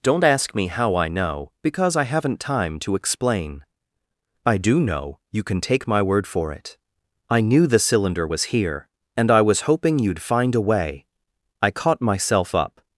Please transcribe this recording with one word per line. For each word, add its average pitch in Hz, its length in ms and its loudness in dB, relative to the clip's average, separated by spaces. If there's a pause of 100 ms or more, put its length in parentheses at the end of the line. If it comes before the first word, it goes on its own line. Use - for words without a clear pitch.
"Don't 160 200 2
ask 139 320 2
me 98 120 0
how 104 280 -2
I 85 120 0
know, 80 440 -4 (100)
because 175 340 -2
I 151 80 0
haven't 139 360 -4
time 90 400 -4
to 98 160 -4
explain. 90 680 -4 (840)
I 113 120 2
do 110 220 2
know 73 400 -4 (120)
you 107 120 -6
can 95 180 -4
take 131 260 -2
my 107 140 2
word 98 240 0
for 80 260 -4
it. - 260 -16 (520)
I 117 120 2
knew 135 260 4
the 117 120 6
cylinder 90 480 0
was 80 300 -4
here, 85 320 -2 (300)
and 117 120 2
I 110 120 6
was 107 260 2
hoping 160 320 2
you'd 95 220 0
find 123 340 0
a 117 60 2
way" 90 440 -2 (580)
I 104 80 2
caught - 300 -2
myself 98 540 0
up. - 260 -2 (160)